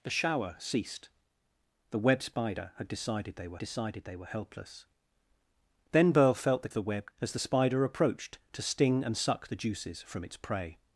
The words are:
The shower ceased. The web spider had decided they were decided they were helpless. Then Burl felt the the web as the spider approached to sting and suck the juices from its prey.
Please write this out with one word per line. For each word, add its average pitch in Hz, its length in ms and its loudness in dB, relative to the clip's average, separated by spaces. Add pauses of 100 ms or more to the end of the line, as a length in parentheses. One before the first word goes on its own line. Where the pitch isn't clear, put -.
The 131 60 -6
shower 123 480 0
ceased. - 520 -4 (800)
The 113 80 -2
web 131 240 4
spider 95 540 -4
had 104 100 -6
decided 107 480 -4
they 87 120 -8
were 87 120 -10
decided 110 460 -6
they 92 120 -10
were 90 120 -12
helpless. - 580 -10 (1080)
Then 170 200 8
Burl 139 220 8
felt 131 280 0
the - 100 -8
the 113 80 0
web 104 380 -4
as 120 120 -4
the 120 80 -4
spider 131 440 2
approached 131 540 0 (160)
to - 80 -10
sting 131 420 2
and 113 140 -2
suck - 300 -2
the 120 80 -6
juices 95 480 -6
from 90 200 -8
its - 140 -12
prey. 92 400 -6 (180)